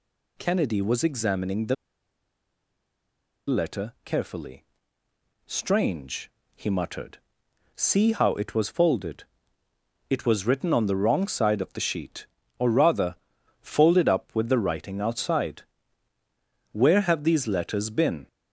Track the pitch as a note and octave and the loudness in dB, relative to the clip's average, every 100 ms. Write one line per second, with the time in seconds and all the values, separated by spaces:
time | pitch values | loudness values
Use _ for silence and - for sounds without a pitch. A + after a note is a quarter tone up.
0 | _ _ _ _ - F#3 C3+ G#2 G2+ A#2+ | _ _ _ _ -2 0 0 0 0 0
1 | E3 B2+ G#2+ F#2+ F#2 G2+ A2 B2+ _ _ | 0 -2 -2 -2 -2 -4 -2 -4 _ _
2 | _ _ _ _ _ _ _ _ _ _ | _ _ _ _ _ _ _ _ _ _
3 | _ _ _ _ - A#2 E2 G#2 A2 _ | _ _ _ _ -2 0 -2 -4 -8 _
4 | - D3 G2+ F2+ C#2+ C2 _ _ _ _ | -4 -4 -4 -8 -10 -14 _ _ _ _
5 | _ _ _ _ _ - - G#3 D3 E2 | _ _ _ _ _ -10 -2 0 0 -4
6 | C2 - - _ _ _ G#2+ F#2+ E2+ - | -10 -12 -14 _ _ _ -2 -2 -2 -8
7 | A#1 - _ _ _ _ _ - - G3 | -12 -16 _ _ _ _ _ -6 -2 2
8 | A3 A3 G#2+ - G#2+ A2+ G#2+ - F3 A#2+ | 2 2 0 0 -2 -2 -2 2 2 2
9 | E2+ D2 - _ _ _ _ _ _ _ | -4 -10 -18 _ _ _ _ _ _ _
10 | _ C3 B2 G#2+ G2+ C3+ F3 C3+ G#2 F#2+ | _ -2 0 0 0 0 2 2 2 2
11 | G#2 D3+ G3 - G#2+ G#2+ F#2+ - - F2 | 2 0 -2 0 0 2 -2 -4 -6 -6
12 | - - - _ _ _ B2 A#2 D#3+ A2 | -8 -16 -20 _ _ _ 2 4 4 4
13 | F2+ F2 _ _ _ _ - - D#3+ F3 | -2 -4 _ _ _ _ -4 4 6 6
14 | C3 F#2 _ A2 A2+ B2+ F#2+ D#2+ G2 G2 | 4 2 _ -4 0 0 0 -2 -6 -4
15 | G#2+ A#2 - D#3+ E2+ C#2+ - _ _ _ | -4 -4 -2 -2 -2 -8 -20 _ _ _
16 | _ _ _ _ _ _ _ G#2+ C3+ G3 | _ _ _ _ _ _ _ 2 4 4
17 | F3+ D#3+ D3 D#3+ A2+ F#2 E2+ G#2 G#2+ A2+ | 2 0 2 0 0 -2 -2 -4 -2 -2
18 | D#3 D#2 C#2 _ _ | -2 -2 -12 _ _